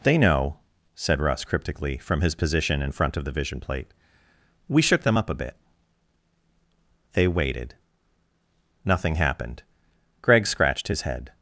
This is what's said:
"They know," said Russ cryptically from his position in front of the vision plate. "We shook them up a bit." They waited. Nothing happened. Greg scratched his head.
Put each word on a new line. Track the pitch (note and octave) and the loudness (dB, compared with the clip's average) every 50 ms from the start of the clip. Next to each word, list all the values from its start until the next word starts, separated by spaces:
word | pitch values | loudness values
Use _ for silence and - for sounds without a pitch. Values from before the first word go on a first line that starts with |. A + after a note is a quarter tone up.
| - | 4
"They | C3+ D3+ | 4 4
know," | E3 B2+ F2+ D2 C2+ C2+ C#2+ - - _ _ _ _ _ _ _ | 6 4 4 4 2 0 -2 -6 -10 _ _ _ _ _ _ _
said | - - - D#2+ C2+ | -10 0 0 0 2
Russ | D2 D2 B1+ - - | 2 0 0 -2 -4
cryptically | - - D#2+ - - D2 - D2 C#2+ C2+ | -4 -4 -4 -4 -6 -8 -6 -6 -6 -6
from | - - - E2 D#2+ | -8 -4 -2 -2 0
his | F2 E2 D2+ | 0 0 0
position | - - D2 D#2+ D#2+ - - D2+ C#2+ | 0 -2 0 0 0 0 0 -2 -2
in | C#2 C#2 | -2 -6
front | - - E2+ C#2+ - | -2 -2 -4 -2 -2
of | D#2+ C#2 | -6 -8
the | C#2 | -4
vision | - D2+ C#2 - C#2 C2 | -4 -4 -6 -6 -8 -10
plate. | - - C2+ C2+ - _ _ _ _ _ _ _ _ _ _ _ _ _ _ _ _ | -8 -8 -8 -8 -8 _ _ _ _ _ _ _ _ _ _ _ _ _ _ _ _
"We | - C3 D#3 | 0 2 2
shook | D#3 - F3+ E3 | 4 4 2 2
them | - C3 A2 | 2 2 0
up | A2+ - - | 0 0 -2
a | D2+ | -6
bit." | C2+ B1 B1+ - _ _ _ _ _ _ _ _ _ _ _ _ _ _ _ _ _ _ _ _ _ _ _ _ _ _ _ _ _ _ _ - | -6 -6 -10 -10 _ _ _ _ _ _ _ _ _ _ _ _ _ _ _ _ _ _ _ _ _ _ _ _ _ _ _ _ _ _ _ 2
They | G2 F2+ | 2 2
waited. | F#2 E2+ F2 D2+ C2+ B1+ B1 B1 B1 - _ _ _ _ _ _ _ _ _ _ _ _ _ _ _ _ _ _ _ _ _ _ | 4 2 0 -2 -2 -4 -6 -10 -12 -16 _ _ _ _ _ _ _ _ _ _ _ _ _ _ _ _ _ _ _ _ _ _
Nothing | F#2+ F#2+ F2+ - E2 D#2+ | 0 0 0 0 -2 0
happened. | D#2+ E2 C2+ C2 - A#1+ A#1+ B1 - _ _ _ _ _ _ _ _ _ _ _ _ | 0 0 0 -2 -4 -8 -10 -10 -16 _ _ _ _ _ _ _ _ _ _ _ _
Greg | - - A#2+ A2+ G2+ | 4 6 6 6 6
scratched | - - - D#2+ C#2 C2+ - - | 0 0 0 2 2 2 -2 -4
his | - - - | -4 -6 -4
head. | - D2 B1 B1+ C2 - _ _ | -4 -6 -6 -8 -10 -16 _ _